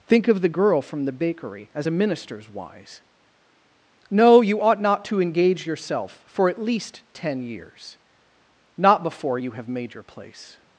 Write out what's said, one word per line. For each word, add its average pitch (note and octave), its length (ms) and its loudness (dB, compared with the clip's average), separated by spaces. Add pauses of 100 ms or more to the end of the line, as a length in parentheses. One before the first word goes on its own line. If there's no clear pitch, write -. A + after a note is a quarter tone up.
Think A3+ 200 4
of G#3 140 2
the F3+ 80 0
girl E3 340 2
from C#3+ 220 -8
the C3+ 80 -2
bakery B2+ 640 -8
as D3+ 140 -6
a E3 60 -2
minister's D#3+ 580 -4
wise! G2 520 -16 (1080)
No, A#3 320 8
you G#3 200 0
ought G#3+ 180 2
not G3+ 260 0
to G3 160 -2
engage F3 440 0
yourself C#3+ 600 -8
for F#3+ 220 0
at F3+ 140 -4
least A3+ 500 -6
ten C3+ 300 -6
years, - 560 -14 (800)
not F#3+ 260 4
before D3 340 -4
you B2+ 160 -6
have A2+ 160 -12
made B2 280 -8
your G#2+ 80 -18
place. - 560 -20 (200)